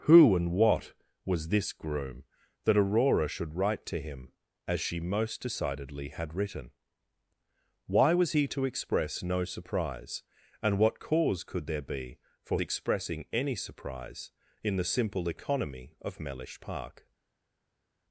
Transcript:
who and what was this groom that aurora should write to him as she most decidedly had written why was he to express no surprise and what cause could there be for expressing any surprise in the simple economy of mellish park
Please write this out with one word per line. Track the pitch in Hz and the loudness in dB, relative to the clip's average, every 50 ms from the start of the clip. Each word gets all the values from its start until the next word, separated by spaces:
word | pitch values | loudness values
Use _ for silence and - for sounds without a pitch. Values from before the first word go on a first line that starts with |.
| - | 8
who | - 160 170 156 117 95 | 12 12 12 12 10 8
and | 87 87 85 | 4 2 0
what | 87 95 110 110 90 76 - - - _ _ _ _ _ _ | 2 4 4 4 4 2 -2 -12 -20 _ _ _ _ _ _
was | 92 92 80 80 80 | -2 -2 0 0 0
this | 101 104 95 - | 0 0 0 -2
groom | - _ - 78 73 73 69 65 60 60 - _ _ _ _ _ _ _ _ | -10 _ -6 -4 -4 -4 -4 -6 -10 -12 -16 _ _ _ _ _ _ _ _
that | 110 101 | 4 4
aurora | 104 98 98 101 113 127 139 117 87 78 | 4 4 4 4 2 4 4 4 2 2
should | - - - 87 78 76 | 0 -2 -4 -6 -4 -2
write | 87 95 104 110 - _ | 0 0 0 0 -2 _
to | - 92 80 | -6 -6 -6
him | 69 76 71 65 64 62 _ _ _ _ _ _ _ | -4 -6 -8 -10 -12 -16 _ _ _ _ _ _ _
as | - 90 82 | -4 -4 -2
she | - - 87 85 | -2 -4 -4 -4
most | 82 87 98 107 113 110 - - | -4 -2 -2 -2 -2 -4 -6 -8
decidedly | - 123 - - 82 71 69 69 69 65 71 71 71 | -8 -8 -4 -4 -4 -4 -4 -4 -8 -10 -8 -8 -8
had | 71 - - 85 76 78 | -8 -6 -8 -8 -6 -4
written | 92 101 98 - 76 60 58 _ _ _ _ _ _ _ _ _ _ _ _ _ _ _ _ _ _ _ _ _ _ _ | -4 -4 -4 -4 -10 -12 -12 _ _ _ _ _ _ _ _ _ _ _ _ _ _ _ _ _ _ _ _ _ _ _
why | - 95 107 127 156 175 | 0 4 4 4 6 4
was | 175 180 - | 2 2 2
he | - 151 143 - | 2 0 0 0
to | - 139 131 | -2 -2 -2
express | 131 - - - _ 107 87 78 76 - - | -2 -4 -8 -4 _ 0 0 0 -2 -6 -6
no | 92 87 90 92 90 | -4 -2 0 0 -2
surprise | - - - - - - 95 82 71 65 58 60 - - - _ _ _ _ _ _ _ _ | -2 -6 -12 -8 -4 -2 -2 -2 -2 -4 -8 -12 -12 -14 -14 _ _ _ _ _ _ _ _
and | - 107 101 95 | -2 0 2 4
what | 107 110 - _ | 4 2 2 _
cause | - - 160 165 160 135 98 90 - | -2 0 0 2 2 0 0 -2 -6
could | - - 90 76 | -6 -6 -6 -4
there | 73 80 76 69 | -2 -4 -4 -4
be | - 73 67 64 62 62 _ _ _ _ _ | -6 -6 -6 -6 -10 -14 _ _ _ _ _
for | _ - 98 85 | _ -4 -2 -2
expressing | 90 - - - _ 120 110 95 - - 82 78 80 _ | -2 -4 -6 -6 _ -2 -2 -2 -2 -6 -6 -6 -6 _
any | - 117 139 147 120 | -4 -4 -2 -2 -4
surprise | - - - - - - 67 65 64 62 55 58 - - - _ _ _ _ _ _ | -6 -8 -12 -14 -10 -10 -10 -8 -8 -10 -12 -12 -14 -16 -18 _ _ _ _ _ _
in | - 107 98 92 | -4 -2 -2 0
the | 90 | -2
simple | - - 123 113 107 - 95 87 87 | -2 -2 -2 -2 -2 -2 -4 -4 -4
economy | 82 - - - 143 135 101 73 67 64 65 71 _ _ | -6 -6 -4 -4 -2 -2 -2 -6 -6 -12 -14 -16 _ _
of | - 101 - - | -10 -10 -8 -6
mellish | 82 71 67 64 64 - - - | -8 -8 -8 -8 -10 -12 -14 -14
park | - - 92 71 60 - - - _ _ _ _ _ _ _ _ _ _ _ _ _ _ _ _ _ _ _ _ _ _ | -12 -8 -8 -8 -8 -10 -16 -20 _ _ _ _ _ _ _ _ _ _ _ _ _ _ _ _ _ _ _ _ _ _